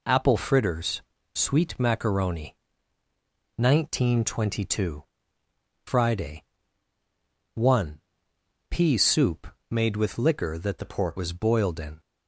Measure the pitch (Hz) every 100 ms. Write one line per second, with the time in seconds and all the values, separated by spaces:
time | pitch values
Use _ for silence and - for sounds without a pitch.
0 | - 131 143 107 - 135 104 82 - -
1 | _ _ _ - - 143 175 - 120 113
2 | 110 98 92 82 76 _ _ _ _ _
3 | _ _ _ _ _ - 123 147 151 -
4 | 123 120 110 - 107 - 98 - 90 71
5 | - _ _ _ _ _ _ _ - 123
6 | 117 104 76 78 _ _ _ _ _ _
7 | _ _ _ _ _ - 120 123 80 76
8 | _ _ _ _ _ _ _ - 170 120
9 | - - 117 80 - _ _ 113 113 104
10 | 107 - 135 156 82 80 101 - - -
11 | 90 85 85 87 110 117 98 80 76 78
12 | _ _